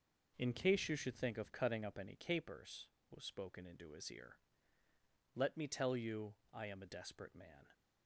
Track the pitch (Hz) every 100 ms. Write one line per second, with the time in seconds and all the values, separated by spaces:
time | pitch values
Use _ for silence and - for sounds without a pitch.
0 | _ _ _ - 123 120 185 196 - 151
1 | 131 - 123 110 107 - 123 110 107 101
2 | 98 - - 170 - 78 - - - _
3 | _ - - - 92 - 90 85 85 76
4 | - 60 62 - _ _ _ _ _ _
5 | _ _ _ 117 139 - 147 - 131 127
6 | 113 110 107 107 _ 113 104 95 92 92
7 | 90 - 92 85 90 73 - - _ _